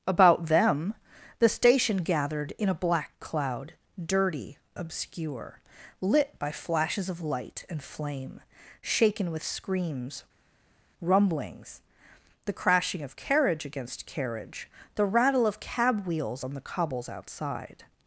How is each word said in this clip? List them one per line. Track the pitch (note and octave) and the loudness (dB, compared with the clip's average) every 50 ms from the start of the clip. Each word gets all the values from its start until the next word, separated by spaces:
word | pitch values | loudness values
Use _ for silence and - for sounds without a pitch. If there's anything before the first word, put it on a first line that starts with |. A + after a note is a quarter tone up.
| _ | _
About | - F3+ E3 F#3+ F3 E3 - E3+ | 0 6 8 8 8 8 6 2
them | D3+ D#3 E3 G#3+ A3 D3+ C#3+ D#3+ F#3+ A3+ - _ _ - - - - - | 2 4 4 6 4 2 0 -2 -4 -6 -8 _ _ -20 -20 -20 -20 -2
the | _ A#3 A3+ | _ 2 2
station | - - - A#3+ C4 C4 - - G3 | 2 6 6 6 6 6 2 0 0
gathered | F#3+ E3 F#3+ E3+ D3+ C#3+ D3 D#3 D3+ D3 D3 - | 0 0 0 0 0 0 0 -2 -4 -4 -6 -4
in | - G#3 | -2 0
a | G3 F#3 - | 0 0 0
black | - E3+ E3+ D#3+ C#3+ - _ _ | 0 0 0 0 -2 -6 _ _
cloud, | - - - D#3 C#3+ C3+ B2 A#2+ C#3 D#3 - _ _ _ _ - E3 | -10 -4 -2 -2 0 0 -2 -4 -8 -12 -16 _ _ _ _ -10 -4
dirty, | E3 F#3 G3 F#3+ F#3 D#3+ C3+ G2 - - _ _ _ _ | 0 2 2 2 0 -2 -4 -8 -10 -14 _ _ _ _
obscure, | - E3+ D#3+ - - - - - E3+ D#3+ D#3 C#3 A#2 - - - - _ _ - - - - _ _ | -10 -10 -8 -8 -10 -10 -8 -8 -6 -6 -6 -6 -8 -10 -12 -14 -20 _ _ -20 -20 -20 -20 _ _
lit | F#3 F#3+ A#3 D4+ - - - - | 0 4 4 4 4 2 -4 -6
by | - D3 | -6 -6
flashes | - - - - E3 D#3 D#3 D#3+ - G#3 F3+ | -6 -8 -4 -2 0 0 0 0 -2 -4 -4
of | F#3+ F3 E3+ | -4 -4 -4
light | E3 D3+ C#3 B2+ B2+ - _ - - - | -4 -4 -2 -4 -4 -8 _ -14 -12 -8
and | E3 D3+ - | -10 -10 -8
flame, | - - - D3+ D3 C#3+ C3+ C3+ - - - - _ _ - - - - _ | -10 -10 -8 -6 -6 -6 -6 -8 -10 -12 -16 -20 _ _ -20 -20 -20 -20 _
shaken | - - - - A#3 G#3+ G3+ - F#3+ E3+ | -8 -4 2 4 4 4 4 0 -2 -2
with | D#3+ D#3+ - | -2 -4 -6
screams, | - - - - - F#3+ F#3 F3+ E3 D3 B2+ B2 C3+ - - - _ _ _ _ _ _ _ _ _ _ _ _ _ _ _ | -6 -8 -8 -4 -4 -2 -2 -2 -2 -4 -6 -6 -8 -10 -14 -18 _ _ _ _ _ _ _ _ _ _ _ _ _ _ _
rumblings, | E3 E3+ F#3+ G3+ G3+ F#3+ E3+ D3 A#2 - - A2+ A2 - - - _ _ _ _ _ - - _ _ _ _ _ _ | 0 2 4 4 4 4 2 -2 -4 -6 -10 -14 -18 -18 -20 -20 _ _ _ _ _ -20 -20 _ _ _ _ _ _
the | - | -8
crashing | D3+ - - F#3 F3+ F3+ - - - E3 | -8 0 2 4 4 4 2 -2 -6 -6
of | D3 - - | -8 -8 -10
carriage | - - - C#4 - C#4+ G#3 E3 D3 - | -14 -2 2 4 4 4 4 2 -2 -4
against | - - C#3 B2 - - - - | -8 -6 -6 -8 -8 -10 -14 -14
carriage, | - - - C3 A#2+ A#2 A2 F2 - - - - _ _ - - _ _ | -8 -4 -4 -4 -2 -4 -6 -8 -10 -12 -14 -16 _ _ -20 -20 _ _
the | - G#3 | 0 0
rattle | G3 F#3+ A#3 A#3+ C#4 C4+ B3+ A#3 | 4 4 4 4 4 4 4 2
of | G#3+ G3 - | 2 0 -2
cab | - - - - A#3+ B3+ A#3 G#3 F#3 | -12 -8 -2 2 2 2 2 0 -2
wheels | F#3 E3 D#3 C3+ A2 A#2+ B2+ | -2 -2 -2 -2 -4 -4 -4
on | - B2+ | -6 -6
the | C#3+ C#3 | -6 -8
cobbles | _ - - F3+ E3+ D3+ C3+ B2 A#2+ - | _ -6 -2 -2 -2 -2 -2 -6 -6 -8
outside. | G2+ F#2+ - - - - D#3 C#3+ B2+ - - - - - - _ _ _ _ | -10 -10 -12 -14 -10 -6 -6 -4 -4 -6 -8 -12 -18 -20 -20 _ _ _ _